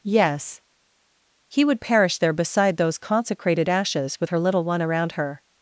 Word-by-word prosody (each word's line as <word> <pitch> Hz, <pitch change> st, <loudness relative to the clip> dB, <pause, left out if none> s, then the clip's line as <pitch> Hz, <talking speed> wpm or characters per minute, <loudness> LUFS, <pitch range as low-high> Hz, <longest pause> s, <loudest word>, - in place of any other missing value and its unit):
Yes! 200 Hz, -10 st, +1 dB, 0.9 s
he 285 Hz, -, +2 dB
would 285 Hz, -5 st, +1 dB
perish 210 Hz, -6 st, +3 dB
there 165 Hz, -2 st, +2 dB
beside 180 Hz, +3 st, +1 dB
those 165 Hz, -2 st, 0 dB
consecrated 205 Hz, -7 st, -1 dB
ashes 165 Hz, -6 st, -1 dB
with 170 Hz, 0 st, -3 dB
her 170 Hz, -1 st, -1 dB
little 180 Hz, 0 st, +1 dB
one 175 Hz, 0 st, -2 dB
around 165 Hz, 0 st, -1 dB
her. 145 Hz, -2 st, -6 dB
175 Hz, 160 wpm, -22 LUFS, 165-200 Hz, 0.9 s, perish